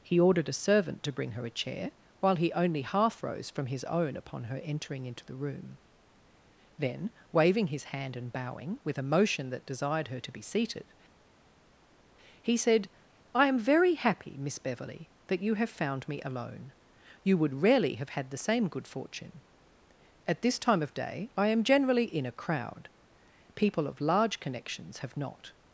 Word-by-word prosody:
He 175 Hz, -, +3 dB
ordered 175 Hz, -1 st, +6 dB
a 135 Hz, -, -2 dB
servant 205 Hz, -2 st, +3 dB
to 145 Hz, -, -2 dB
bring 125 Hz, -, -5 dB
her 120 Hz, +2 st, -7 dB
a 115 Hz, -, -7 dB
chair, -, -, -4 dB, 0.3 s
while 190 Hz, 0 st, +5 dB
he 170 Hz, -1 st, +2 dB
only 170 Hz, -4 st, +1 dB
half 215 Hz, -, +2 dB
rose -, -, -6 dB
from 145 Hz, -2 st, -5 dB
his 135 Hz, 0 st, -5 dB
own 165 Hz, -4 st, -1 dB
upon -, -, -10 dB
her 130 Hz, +4 st, -6 dB
entering 150 Hz, -3 st, -6 dB
into 120 Hz, -2 st, -11 dB
the -, -, -14 dB
room; 130 Hz, -, -8 dB, 1.0 s
then, 155 Hz, -, -4 dB, 0.2 s
waving 180 Hz, +6 st, +5 dB
his 150 Hz, -5 st, -6 dB
hand 135 Hz, -2 st, -7 dB
and 120 Hz, 0 st, -9 dB
bowing, 135 Hz, -, -7 dB
with 145 Hz, -2 st, -4 dB
a 140 Hz, -, -3 dB
motion 150 Hz, -2 st, +3 dB
that 125 Hz, -, -8 dB
desired 140 Hz, +3 st, -2 dB
her 130 Hz, -1 st, -8 dB
to -, -, -10 dB
be -, -, -13 dB
seated, 220 Hz, -, -2 dB, 1.6 s
he 235 Hz, 0 st, +2 dB
said, 225 Hz, -4 st, +4 dB, 0.5 s
"I 275 Hz, +3 st, +8 dB
am 265 Hz, -2 st, +3 dB
very 325 Hz, -, +6 dB
happy, 235 Hz, -, -1 dB
Miss 140 Hz, 0 st, -5 dB
Beverley, 130 Hz, +5 st, -8 dB, 0.2 s
that 190 Hz, 0 st, -1 dB
you 220 Hz, +2 st, +2 dB
have 230 Hz, +1 st, +1 dB
found 145 Hz, -, -4 dB
me 145 Hz, -, -6 dB
alone; 130 Hz, 0 st, -9 dB, 0.5 s
you 195 Hz, -1 st, +5 dB
would 150 Hz, -4 st, 0 dB
rarely 250 Hz, +5 st, +6 dB
have 140 Hz, -1 st, -7 dB
had 140 Hz, -2 st, -6 dB
the 135 Hz, -, -7 dB
same 215 Hz, -, +2 dB
good 135 Hz, -3 st, -8 dB
fortune. -, -, -11 dB, 0.9 s
At 170 Hz, +2 st, 0 dB
this 245 Hz, +1 st, +2 dB
time 225 Hz, -8 st, +4 dB
of 145 Hz, -3 st, -4 dB
day 200 Hz, +6 st, -6 dB
I 200 Hz, +2 st, +4 dB
am 220 Hz, 0 st, +3 dB
generally 260 Hz, -2 st, +6 dB
in 155 Hz, -, -3 dB
a 125 Hz, -, -5 dB
crowd. -, -, -5 dB, 0.7 s
People 195 Hz, -8 st, +2 dB
of -, -, -10 dB
large 200 Hz, +9 st, +3 dB
connections 125 Hz, -5 st, -8 dB
have -, -, -10 dB
not -, -, -8 dB
160 Hz, 180 wpm, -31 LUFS, 135-215 Hz, 1.6 s, I